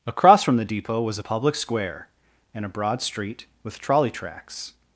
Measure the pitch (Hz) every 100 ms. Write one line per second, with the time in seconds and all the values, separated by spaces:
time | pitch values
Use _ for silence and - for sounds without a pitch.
0 | - - 175 208 - 120 104 104 - 113
1 | 113 101 - 110 139 147 - 113 95 71
2 | - _ _ _ _ 113 104 104 104 123
3 | - - 101 117 - _ 113 - - 139
4 | 127 - 90 - - - - _ _